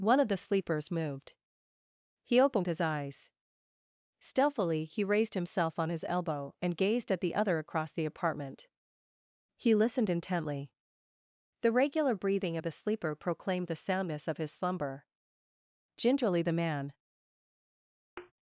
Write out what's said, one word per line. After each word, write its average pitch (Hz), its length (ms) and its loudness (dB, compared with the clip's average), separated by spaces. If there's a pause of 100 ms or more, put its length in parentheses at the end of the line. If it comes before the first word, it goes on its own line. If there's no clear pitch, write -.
One 226 180 4
of 254 100 2
the 196 80 0
sleepers 170 520 -2
moved. 156 460 -4 (880)
He 240 180 4
opened 247 240 2
his 175 160 -2
eyes. 151 480 -4 (920)
Stealthily 196 640 0
he 202 180 -4
raised 208 320 2
himself 175 420 -2
on 165 140 -2
his 165 180 -4
elbow 160 500 -4
and 175 160 -2
gazed 214 360 0
at 180 100 0
the 175 140 -2
other 196 240 0
across 156 320 -4
the 156 160 -2
apartment. 147 600 -6 (920)
He 226 180 6
listened 214 340 4
intently. 156 640 -2 (880)
The 233 100 4
regular 277 440 2
breathing 190 420 0
of 160 80 -2
the 160 80 -2
sleeper 208 420 -2
proclaimed 180 540 -4
the 165 80 -4
soundness 175 540 -4
of 151 80 -4
his 151 160 -6
slumber. 151 520 -4 (920)
Gingerly 226 460 2
the 165 100 2
man 156 400 -2 (1600)